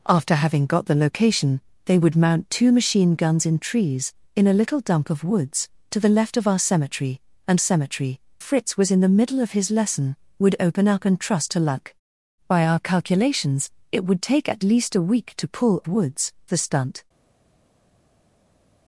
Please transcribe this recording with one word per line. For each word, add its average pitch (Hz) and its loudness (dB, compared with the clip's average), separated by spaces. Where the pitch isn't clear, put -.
After 180 2
having 151 2
got 165 -2
the 151 0
location, 147 0
they 185 2
would 165 2
mount 165 2
two 247 2
machine 202 2
guns 160 0
in 160 0
trees, 143 -4
in 202 4
a 196 4
little 226 0
dump 165 -2
of 151 -6
woods, 165 -4
to 220 -4
the 202 2
left 220 0
of 208 -2
our 190 2
cemetery, 139 -2
and 185 2
cemetery 139 -2
Fritz - -4
was 196 2
in 190 4
the 185 4
middle 240 2
of 233 -2
his 202 -2
lesson, 175 -2
would 196 4
open 190 2
up 202 0
and 190 2
trust - -2
to 175 -2
luck. 147 -4
By 170 2
our 165 2
calculations, 180 -2
it 202 -4
would 180 0
take 285 0
at - -4
least 226 0
a 190 2
week 208 -2
to 165 -6
pull 214 0
woods 165 -4
the 175 -2
stunt. - -4